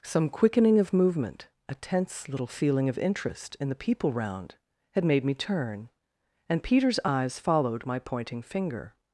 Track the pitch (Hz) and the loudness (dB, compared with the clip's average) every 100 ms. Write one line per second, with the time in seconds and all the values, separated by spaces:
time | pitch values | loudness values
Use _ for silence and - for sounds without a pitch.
0 | - 165 156 - 220 240 226 214 190 185 | 0 0 0 2 4 6 6 6 4 4
1 | 185 170 107 - - _ - 135 - 185 | 4 2 -4 -6 -20 _ -12 -12 -2 -2
2 | - - - 135 120 - 147 135 135 - | -2 -8 -8 -6 -6 -2 2 2 0 0
3 | 185 202 - - - - 139 135 - 240 | -2 -2 -4 -8 -16 -6 -6 -4 -2 0
4 | 165 120 107 95 90 _ _ _ _ 151 | 0 0 -4 -6 -10 _ _ _ _ 0
5 | 170 139 131 139 - 190 120 104 117 _ | 2 2 2 -4 -2 -2 -2 -6 -12 _
6 | _ _ _ _ _ 165 - 254 262 - | _ _ _ _ _ -4 2 4 4 0
7 | - 135 127 - - 160 127 117 131 127 | 0 0 0 -2 2 2 2 -2 -4 -6
8 | - 123 117 120 117 190 185 117 110 _ | -4 -6 -6 -10 -6 -4 -4 -6 -10 _
9 | _ | _